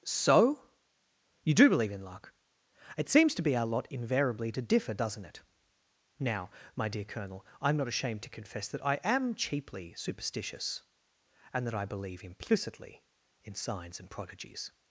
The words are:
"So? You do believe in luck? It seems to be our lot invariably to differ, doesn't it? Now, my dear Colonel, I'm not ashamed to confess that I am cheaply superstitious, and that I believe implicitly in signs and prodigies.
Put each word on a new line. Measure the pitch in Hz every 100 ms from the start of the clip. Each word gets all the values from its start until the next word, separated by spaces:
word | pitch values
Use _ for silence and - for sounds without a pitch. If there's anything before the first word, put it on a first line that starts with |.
"So? | - - - 139 247 294 - _ _ _ _ _ _ _
You | 156
do | 151 277
believe | 160 110
in | 101
luck? | 95 92 - _ _ _ _ _ - -
It | 151
seems | 311 330
to | -
be | 151
our | 123
lot | 117 117 -
invariably | 123 117 127 135 113 113
to | 113
differ, | 113 226 -
doesn't | 107 113 107
it? | 90 - _ _ _ _ _ _ _ _
Now, | 123 104 90 - -
my | - 110
dear | 107
Colonel, | 104 117 98 95 - -
I'm | 143 151
not | 123
ashamed | - 127 107
to | -
confess | - 107 113 -
that | 139
I | 143 139
am | 190 262 254
cheaply | - - 143 - 104 85
superstitious, | - - 107 - 113 98 - - - _ _ _ _ _ _ -
and | 127
that | 120
I | 110
believe | 101 101 98 90
implicitly | 92 92 - 220 - - - - _ _ _ _
in | -
signs | 98 - 98 87 -
and | 90
prodigies. | - 90 - - - - _ _